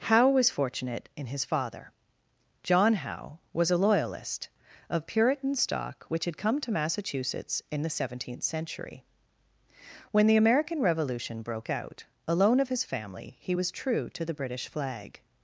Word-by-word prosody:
Howe 230 +4 +7
was 260 -3 +6
fortunate 130 -3 -3
in 145 -3 -7
his 135 +2 -2
father. 130 -7 -3 0.7
John 195 +5 +5
Howe 150 -2 -7 0.2
was 170 +1 +2
a 180 - +4
Loyalist, 205 +3 +1 0.4
of 165 -2 -1
Puritan 270 - +2
stock 265 - -2
which 165 0 -2
had 175 -3 -5
come 220 +7 +1
to 240 - -4
Massachusetts 155 -6 -2
in 150 -1 -2
the 165 - -1
seventeenth 125 -4 -5
century. 160 0 -4 1.1
When 210 0 +6
the 220 0 +7
American 280 +8 +4
Revolution 125 - -1
broke 110 -1 -6
out, - - -5 0.2
alone 195 +9 +5
of 275 -1 +1
his 255 -1 +1
family 110 +3 -8
he 180 - -3
was 180 0 +1
true 245 +5 -2
to 165 - -4
the 165 0 -4
British 130 -3 -5
flag. 130 -8 -6
165 Hz, 155 wpm, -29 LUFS, 130-220 Hz, 1.1 s, Howe